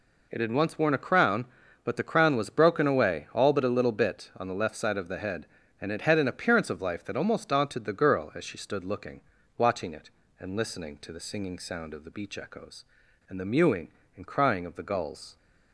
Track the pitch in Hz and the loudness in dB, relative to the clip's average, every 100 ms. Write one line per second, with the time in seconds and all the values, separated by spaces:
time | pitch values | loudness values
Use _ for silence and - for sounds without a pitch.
0 | _ _ _ 113 113 123 160 - 156 135 | _ _ _ -4 -2 0 0 0 0 0
1 | - 185 135 104 127 _ - _ - - | 2 4 4 2 -4 _ -20 _ -6 -4
2 | - 165 160 127 101 - 165 165 147 131 | 0 4 6 4 0 6 6 6 2 4
3 | 107 78 73 110 139 139 127 123 123 107 | 4 2 -4 4 4 6 2 4 2 2
4 | 107 - - - 92 92 107 - 110 101 | 0 0 -16 -10 -6 -2 -2 0 -2 -2
5 | 87 90 104 85 - _ _ _ 98 104 | -4 -6 -4 -6 -10 _ _ _ -6 -2
6 | - 160 131 - - 233 - 92 92 85 | 2 4 2 0 2 2 2 -4 -4 -4
7 | - 104 196 220 - 143 143 127 107 98 | -4 -2 0 -2 0 0 0 -4 -6 2
8 | 147 98 76 - - - - 101 92 101 | 4 4 -2 -12 -12 -14 -8 -8 -4 -6
9 | 80 69 _ _ _ - 120 - 95 76 | -8 -16 _ _ _ 2 2 2 -8 -12
10 | - _ _ _ 92 101 110 - 80 73 | -18 _ _ _ -8 -4 -4 -6 -12 -12
11 | - 82 - 104 95 87 - 87 80 76 | -14 -14 -10 -8 -8 -8 -8 -8 -8 -12
12 | 80 107 101 85 - - 78 - _ _ | -12 -12 -10 -10 -12 -16 -18 -20 _ _
13 | _ _ _ 92 95 131 170 92 76 _ | _ _ _ -8 -2 2 2 2 -6 _
14 | _ - 80 - 139 95 87 80 87 98 | _ -20 -8 0 2 2 -6 -10 -4 -4
15 | 76 67 - _ _ _ _ | -4 -8 -18 _ _ _ _